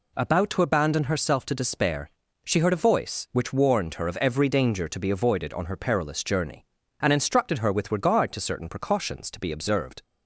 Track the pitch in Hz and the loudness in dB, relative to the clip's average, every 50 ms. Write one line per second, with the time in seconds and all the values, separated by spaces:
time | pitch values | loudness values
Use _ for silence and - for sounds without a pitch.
0 | _ _ _ 127 127 - 160 175 208 208 - - 180 139 160 147 151 156 151 156 | _ _ _ -6 0 2 2 2 2 0 2 0 2 2 4 2 4 4 2 0
1 | 147 123 156 147 - - 147 131 - - 139 127 127 - - _ 104 90 78 71 | 0 0 -2 -2 0 0 0 0 0 -4 -4 -2 -2 -6 -2 _ 0 0 0 -4
2 | 73 - _ _ _ _ _ _ _ - - 170 156 180 180 165 - 233 190 95 | -8 -12 _ _ _ _ _ _ _ 0 0 2 4 2 2 4 4 4 4 4
3 | - - - - - _ - 123 120 - - 135 139 139 127 107 87 80 - - | 0 -4 -10 -10 -10 _ -2 -2 -2 0 0 2 4 4 4 2 2 -2 -4 -2
4 | 85 85 87 - 131 131 120 135 143 135 131 139 131 120 107 95 85 78 - 95 | -2 -2 0 0 0 0 2 2 2 2 4 2 2 2 2 0 -4 -4 -4 -4
5 | 92 95 98 90 120 123 107 90 80 73 - - 85 80 95 - - 131 117 95 | 0 0 0 2 2 2 2 2 -2 -6 -6 -6 -6 -6 -8 -6 -2 0 0 0
6 | 82 73 73 - - - 104 92 85 71 - - _ _ _ _ _ _ _ _ | 0 -4 -8 -8 -4 -2 0 0 0 -4 -8 -14 _ _ _ _ _ _ _ _
7 | - 143 147 147 - - - 247 - - 165 117 110 107 95 104 98 - 107 101 | 2 2 2 2 0 2 0 0 0 0 -4 0 0 0 0 0 -2 -2 -4 0
8 | - 170 214 226 139 - - 101 - - 90 - 82 82 - - - - 104 98 | 0 2 2 2 0 0 -4 -8 -6 -6 -6 -6 -6 -10 -8 -10 -2 -2 -2 -2
9 | - - - - - - - - - 85 76 76 - 104 107 95 69 65 - - | -2 -6 -8 -8 -10 -14 -10 -6 -6 -4 -4 -4 -2 0 0 0 0 -4 -12 -18
10 | _ _ _ _ _ | _ _ _ _ _